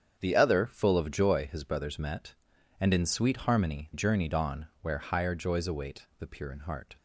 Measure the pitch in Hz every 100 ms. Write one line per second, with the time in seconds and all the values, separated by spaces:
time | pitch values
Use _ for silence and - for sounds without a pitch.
0 | _ _ 92 92 135 92 107 - 104 90
1 | 76 71 98 78 71 80 71 76 73 73
2 | 73 - - _ _ _ _ _ 95 92
3 | 85 - 120 127 - 120 85 73 76 76
4 | 104 107 78 80 76 71 78 _ 82 73
5 | - 87 90 87 92 87 87 73 69 -
6 | - _ 78 - 71 69 73 71 - -